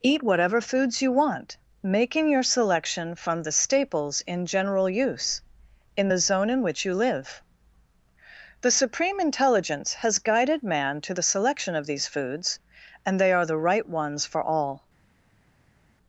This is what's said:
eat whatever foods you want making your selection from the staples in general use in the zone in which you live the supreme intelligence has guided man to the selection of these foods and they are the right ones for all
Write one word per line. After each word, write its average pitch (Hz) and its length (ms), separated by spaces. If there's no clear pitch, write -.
eat 285 200
whatever 190 380
foods 262 420
you 262 80
want 254 460
making 240 440
your 277 140
selection 180 720
from 170 300
the 156 80
staples 156 720
in 180 260
general 190 420
use 196 540
in 196 140
the 185 120
zone 196 320
in 262 120
which 160 220
you 185 100
live 185 480
the 247 100
supreme 339 480
intelligence 247 760
has 220 260
guided 262 420
man 147 380
to 185 140
the 175 140
selection 208 460
of 147 120
these 143 200
foods 139 540
and 190 140
they 190 140
are 175 140
the 156 120
right 180 300
ones 151 360
for - 160
all 143 440